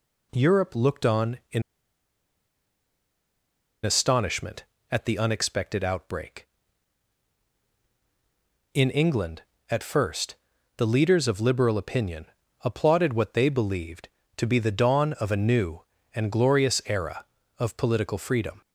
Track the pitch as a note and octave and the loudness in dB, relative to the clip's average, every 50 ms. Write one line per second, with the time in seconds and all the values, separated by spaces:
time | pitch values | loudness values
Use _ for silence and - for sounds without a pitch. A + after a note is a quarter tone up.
0 | _ _ _ _ _ _ - B2 B2+ D#3+ G3 G3 F#3 - - A#2 A#2 C#3 - - | _ _ _ _ _ _ -2 2 4 4 4 4 2 0 -2 0 0 0 0 2
1 | - A#2+ A2 A2 A2+ A#2 A#2+ - _ _ - A#2 - _ _ _ _ _ _ _ | 0 2 2 2 0 -2 -4 -8 _ _ -4 -4 -4 _ _ _ _ _ _ _
2 | _ _ _ _ _ _ _ _ _ _ _ _ _ _ _ _ _ _ _ _ | _ _ _ _ _ _ _ _ _ _ _ _ _ _ _ _ _ _ _ _
3 | _ _ _ _ _ _ _ _ _ _ _ _ _ _ _ _ - G#2 - - | _ _ _ _ _ _ _ _ _ _ _ _ _ _ _ _ -4 -2 -2 0
4 | - - C3 B2 G#2 E2 - - - F2+ - - - _ _ _ _ _ - A2+ | 2 2 2 2 0 -2 -4 -6 -8 -10 -14 -14 -20 _ _ _ _ _ -6 -4
5 | _ A#2+ A2+ - A2+ A2+ A2 - - - - G2+ F#2 _ - G2+ F#2 F#2 F#2+ F#2 | _ -2 -2 0 0 -2 0 -2 -4 -4 -4 -6 -6 _ -4 -2 -2 -2 -4 -4
6 | _ _ F#2+ D#2+ D#2 - _ - - _ _ _ _ _ _ _ _ _ _ _ | _ _ -8 -8 -8 -12 _ -20 -20 _ _ _ _ _ _ _ _ _ _ _
7 | _ _ _ _ _ _ _ _ _ _ _ _ _ _ _ _ _ _ _ _ | _ _ _ _ _ _ _ _ _ _ _ _ _ _ _ _ _ _ _ _
8 | _ _ _ _ _ _ _ _ _ _ _ _ _ _ _ D3 C3 C3 - C#3 | _ _ _ _ _ _ _ _ _ _ _ _ _ _ _ 2 2 2 4 2
9 | D#3 E3+ D3 A2 F2+ E2 D#2+ - - _ _ _ _ _ A#2+ G#2+ - - - D3+ | 2 2 2 0 -2 -4 -8 -14 -18 _ _ _ _ _ -6 -6 -6 -2 0 0
10 | B2 E2 D2 - - - - _ _ _ _ _ _ _ _ - A#2+ G#2+ A2+ C3 | 0 0 -4 -8 -8 -10 -10 _ _ _ _ _ _ _ _ -2 0 2 4 2
11 | D#3+ F3+ F#3 F3 C3+ A#2+ G2+ F#2+ A2 B2 C3 B2 B2+ A#2 A2 G#2 F#2 - - C3 | 4 4 4 2 2 0 -2 0 0 0 2 2 2 2 0 -2 -6 -4 -4 -4
12 | A2+ F2+ E2 D#2 D#2 _ _ _ _ _ _ _ - B2 - - - D#3 D#3+ F3 | -2 -2 -6 -10 -14 _ _ _ _ _ _ _ -6 -6 -4 2 2 4 4 4
13 | F3 D3+ A#2+ A2+ G#2+ - - A#2 B2+ D3+ C#3+ B2+ A2 G2 G2 F2+ E2 E2 E2 - | 2 0 0 0 -2 0 0 0 0 2 2 0 -2 -2 -2 -4 -6 -10 -14 -18
14 | - - _ _ _ _ _ - B2 A2 A#2+ B2 G#2+ A2+ G2+ F#2+ A#2+ B2 C3+ C#3+ | -20 -20 _ _ _ _ _ -4 -2 0 0 2 2 0 0 2 2 2 2 2
15 | D3 D3+ C#3+ - A2 G2 G#2+ G2+ G2+ A2 B2 A#2+ G2 E2 D#2+ - _ _ _ _ | 0 -2 -2 -4 -2 -2 0 0 2 2 2 2 0 -2 -6 -12 _ _ _ _
16 | _ _ - A#2 G#2+ G#2 G2 A2 A#2+ C3 C#3+ C#3 C3+ B2 - - - - G#2 G2 | _ _ -6 -4 -4 -2 0 2 2 4 4 4 2 0 0 -4 -4 -2 -4 -2
17 | E2+ D2 D#2 - - _ _ _ _ _ _ _ B2 A2 - - - A#2 A2+ G#2+ | -2 -6 -8 -12 -18 _ _ _ _ _ _ _ -4 -4 -2 -2 0 0 2 0
18 | G#2 - G#2+ G2 - - C3 A#2+ G2+ D#2+ - - _ _ | 0 -2 -6 -8 -4 -2 -2 -2 -2 -4 -10 -14 _ _